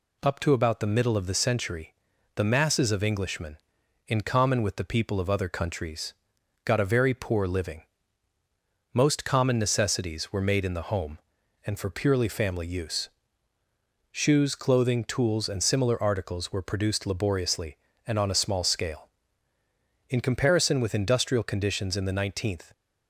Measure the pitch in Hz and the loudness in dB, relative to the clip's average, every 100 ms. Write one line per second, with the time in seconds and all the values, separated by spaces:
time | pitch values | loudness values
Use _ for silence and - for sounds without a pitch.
0 | _ _ 139 - 151 131 120 110 107 110 | _ _ -2 0 2 4 4 2 0 2
1 | 120 107 92 92 - 120 - 82 80 _ | 2 0 0 0 0 0 -4 -8 -12 _
2 | _ _ _ - 104 123 151 - 120 104 | _ _ _ -2 2 2 2 2 2 2
3 | 107 101 95 - 80 73 _ _ _ _ | 0 -2 -4 -6 -10 -14 _ _ _ _
4 | - 110 - 131 131 127 101 - 95 117 | -4 -4 2 2 4 2 0 -4 -2 -2
5 | 110 101 90 101 92 - 90 - 82 78 | 0 -2 0 0 -2 -4 -6 -4 -10 -8
6 | - _ _ _ _ _ - 107 98 117 | -12 _ _ _ _ _ 0 0 4 4
7 | 131 123 - 110 92 92 85 76 _ _ | 4 0 0 0 2 0 -2 -10 _ _
8 | _ _ _ _ _ _ _ _ _ 120 | _ _ _ _ _ _ _ _ _ 2
9 | 143 - - 135 127 120 104 - 101 - | 2 2 0 2 4 2 0 0 0 0
10 | 90 78 - 101 98 101 95 87 - 104 | -4 -8 -4 -2 2 2 0 -4 -2 -4
11 | 76 78 _ _ _ _ - 101 101 - | -4 -10 _ _ _ _ -8 -6 -6 -2
12 | 143 131 113 - 101 90 85 90 80 - | 2 2 0 0 -2 -2 -4 -6 -4 -6
13 | - _ _ _ _ _ _ _ _ _ | -8 _ _ _ _ _ _ _ _ _
14 | _ - - 147 143 - - 127 123 120 | _ -2 4 4 4 0 2 4 4 0
15 | 110 - 117 110 107 95 - 135 123 117 | -2 0 0 0 -4 -2 0 2 0 0
16 | 104 95 - 90 - 98 - 98 107 104 | 0 -2 -4 -8 -6 -6 -4 -2 0 -2
17 | 101 92 101 95 87 - 80 - _ _ | -4 0 0 0 -2 -4 -8 -14 _ _
18 | - 107 101 92 - 95 87 - 87 76 | -4 0 0 0 0 -2 -2 -2 -4 -8
19 | - _ _ _ _ _ _ _ _ _ | -18 _ _ _ _ _ _ _ _ _
20 | _ 123 131 120 139 175 - 139 113 113 | _ -2 0 2 4 4 2 0 0 -2
21 | 98 123 - 120 - 101 101 - 95 98 | 0 0 2 -2 0 -2 -2 -2 -4 -4
22 | 95 95 101 - 113 - - _ _ _ | -2 -2 -4 -4 -6 -6 -12 _ _ _